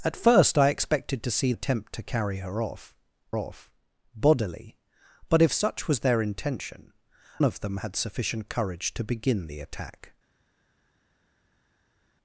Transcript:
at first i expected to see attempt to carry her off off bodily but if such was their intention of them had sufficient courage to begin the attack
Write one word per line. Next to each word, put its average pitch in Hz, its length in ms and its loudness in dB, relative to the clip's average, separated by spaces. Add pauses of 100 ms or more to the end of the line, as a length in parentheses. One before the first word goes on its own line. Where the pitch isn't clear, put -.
at 165 140 -2
first 226 400 6
i 139 120 6
expected 135 540 -2
to 120 80 -4
see 127 220 0
attempt 117 420 -2
to 110 100 -8
carry 101 360 -2
her 95 220 -4
off - 360 -8 (400)
off - 380 -8 (420)
bodily 110 640 2 (500)
but 160 140 6
if 160 100 6
such - 360 -2
was 147 120 0
their 120 220 2
intention - 720 -6 (480)
of 123 180 2
them 98 180 -2
had 101 180 -6
sufficient - 540 -6
courage 92 460 -4
to 117 100 -4
begin 110 420 -2
the 76 140 -10
attack - 540 -12 (2000)